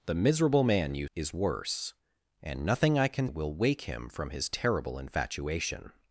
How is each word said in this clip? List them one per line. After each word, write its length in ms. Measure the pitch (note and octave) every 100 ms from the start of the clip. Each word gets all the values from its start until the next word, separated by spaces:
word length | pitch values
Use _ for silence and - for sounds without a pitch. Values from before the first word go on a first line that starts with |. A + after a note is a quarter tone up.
"The 100 | -
miserable 480 | E2+ A2+ D#3 D#3+ C#3+
man 320 | B2+ G2+ D2+
you 120 | C#2+ C#2+
is 200 | - D2
worse, 600 | E2+ F#2+ A1 - - - _ _ _ _ _
and 220 | D#2+ C2+
nothing 340 | D#2 A#2+ D#3 D3
I 100 | C3+
can 200 | - C3
will 260 | D2+ D2+
wake 280 | D2+ A#2+ C#3+
him 280 | - A#1+ A#1
from 200 | - D2
his 200 | C#2+ -
terrible 480 | - B2 F#2 B1 B1+
infatuation. 960 | C2+ - A#1 - C#2+ E2 - - - _ _